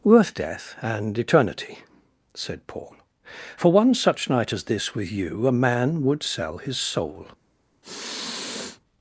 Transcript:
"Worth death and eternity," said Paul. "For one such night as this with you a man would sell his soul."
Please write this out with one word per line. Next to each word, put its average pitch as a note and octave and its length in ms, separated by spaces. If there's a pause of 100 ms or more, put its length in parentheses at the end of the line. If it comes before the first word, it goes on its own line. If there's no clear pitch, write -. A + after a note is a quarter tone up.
"Worth A3 300
death - 480
and G#2+ 380
eternity," - 640 (500)
said - 340
Paul. - 280 (600)
"For F3 120
one A3 240
such - 360
night A#2+ 240
as G#2 120
this - 300
with G2+ 160
you G2 380
a C3+ 40
man B2+ 520
would D3 180
sell D#2+ 360
his C3 200
soul." - 520 (1700)